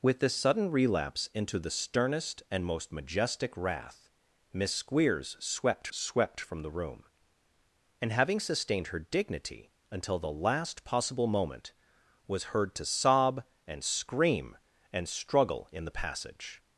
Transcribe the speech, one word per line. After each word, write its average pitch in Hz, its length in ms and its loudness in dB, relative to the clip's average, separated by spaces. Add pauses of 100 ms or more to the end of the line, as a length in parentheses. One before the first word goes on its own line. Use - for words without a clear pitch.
With 127 160 4
this 131 140 4
sudden 190 380 2
relapse 107 600 2
into 107 280 -2
the 80 100 -4
sternest 131 800 0
and 92 160 0
most 82 260 -2
majestic 82 640 -2
wrath, 87 540 -4 (420)
Miss 95 220 0
Squeers 127 640 0
swept - 500 -2
swept - 500 0
from 82 220 -8
the 78 80 -6
room; 78 360 -8 (960)
and 117 120 -2
having 160 280 2
sustained 104 480 -2
her 87 120 -4
dignity 82 720 -6 (180)
until 95 300 -4
the 80 100 -4
last 110 540 -2
possible 123 420 0
moment, 90 460 0 (560)
was 98 260 -2
heard 101 220 0
to 78 100 -6
sob 131 580 4 (220)
and 73 180 -8
scream 120 720 0 (360)
and 87 160 -2
struggle 92 640 0
in 82 140 -6
the 76 120 -6
passage. - 640 -8 (160)